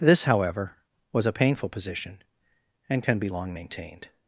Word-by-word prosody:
This, 165 Hz, +2 st, +8 dB
however, 100 Hz, -, +1 dB, 0.4 s
was 115 Hz, -1 st, +3 dB
a -, -, +4 dB
painful 130 Hz, +4 st, +2 dB
position, 95 Hz, -2 st, -6 dB, 0.7 s
and 130 Hz, -2 st, 0 dB
can 115 Hz, -2 st, +2 dB
be 100 Hz, 0 st, -2 dB
long 90 Hz, -1 st, -5 dB
maintained. 85 Hz, 0 st, -11 dB
100 Hz, 155 wpm, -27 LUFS, 90-125 Hz, 0.7 s, This